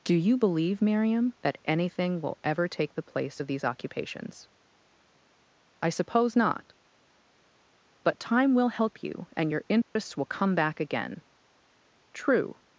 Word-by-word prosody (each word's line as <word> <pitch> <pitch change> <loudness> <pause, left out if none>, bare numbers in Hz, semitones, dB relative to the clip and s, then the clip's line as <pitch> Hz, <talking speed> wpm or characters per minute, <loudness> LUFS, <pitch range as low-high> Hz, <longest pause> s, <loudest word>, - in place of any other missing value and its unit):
Do 175 - +3
you 205 +10 +4
believe, 195 -3 +2
Miriam, 220 +3 +3
that 140 - -1
anything 175 +2 0
will - - -5
ever 155 +3 +1
take 155 -4 -4
the 160 - -5
place 145 - -5
of 150 - -5
these 140 -1 -4
occupations?" 120 +1 -6 1.3
"I 165 - +2
suppose 230 +8 +1
not. 235 - +2 1.3
But - - +2
time 255 +2 +4
will 245 0 +5
help 220 -1 -2
you, 180 - -8
and 160 -1 0
your 150 0 -2
interests 220 -1 0
will 140 -2 -2
come 195 +4 0
back 155 -1 +1
again." 155 - -4 0.9
"True. - - +1
180 Hz, 140 wpm, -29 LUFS, 155-225 Hz, 1.3 s, will